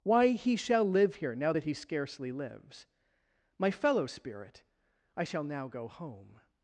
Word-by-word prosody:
Why 235 +4 +7
he 245 0 +1
shall 225 +1 +3
live 195 +1 +4
here 125 - -5
now 150 +5 +1
that 160 -2 -1
he 150 - -1
scarcely 140 -3 -6
lives; 135 -2 -11 0.7
my 190 +1 +2
fellow 265 - +2
spirit 105 -4 -12 0.6
I 175 - -1
shall 160 -2 -4
now 140 -2 -6
go 120 -2 -9
home." 110 - -16
155 Hz, 165 wpm, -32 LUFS, 130-200 Hz, 0.7 s, Why